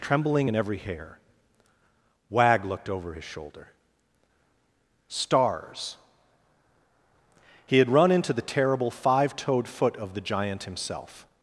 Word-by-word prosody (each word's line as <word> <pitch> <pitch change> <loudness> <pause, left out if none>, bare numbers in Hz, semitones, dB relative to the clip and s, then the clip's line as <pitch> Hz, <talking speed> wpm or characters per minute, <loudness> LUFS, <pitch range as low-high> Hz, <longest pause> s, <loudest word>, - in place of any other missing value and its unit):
Trembling 145 -1 +1
in 110 - -1
every 105 -2 -2
hair, 80 -6 -11 1.1
Wag 115 -2 +5
looked 95 +1 -7
over 90 -4 -7
his 80 -1 -14
shoulder. 75 - -14 1.4
Stars! - - -1 1.7
He 130 - +5
had 130 -2 +5
run 155 +7 +7
into 180 -1 +2
the - - -3
terrible, 130 -3 0
five 135 +3 +1
toed 125 -4 -1
foot - - -1
of 100 -3 -11
the 105 - -6
giant 100 -1 -4
himself. 95 -2 -9
115 Hz, 120 wpm, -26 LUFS, 95-135 Hz, 1.7 s, run